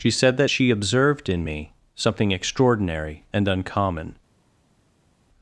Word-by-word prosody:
She 120 - +2
said 125 +3 +3
that 140 -2 +3
she 130 -1 +3
observed 125 +7 +1
in 85 -3 -2
me 75 0 -8 0.2
something 105 -2 0
extraordinary 90 - -1
and 100 -1 0
uncommon. 95 -3 -3
100 Hz, 120 wpm, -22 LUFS, 85-125 Hz, 0.2 s, said